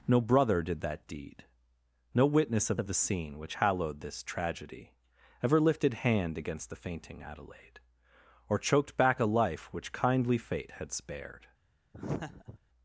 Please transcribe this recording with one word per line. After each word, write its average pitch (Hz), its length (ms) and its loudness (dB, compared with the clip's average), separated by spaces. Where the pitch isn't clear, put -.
No 123 120 6
brother 113 420 4
did 80 200 -4
that 76 260 -6
deed; - 380 -14
no 123 120 6
witness 147 440 2
of 95 100 0
of 95 100 -4
the 98 80 -6
scene 78 440 -2
which 78 180 -10
hallowed 90 460 0
this 76 220 -12
tragedy - 720 -8
ever 143 180 4
lifted 151 340 2
hand 92 440 0
against 78 320 -8
the 92 60 -10
fainting 82 460 -12
Adelaide, - 580 -18
or 104 100 2
choked - 380 2
back 127 240 4
a 117 60 4
life 104 460 0
which - 200 -10
kindly 123 460 2
fate - 340 -6
had - 200 -10
spared. - 560 -12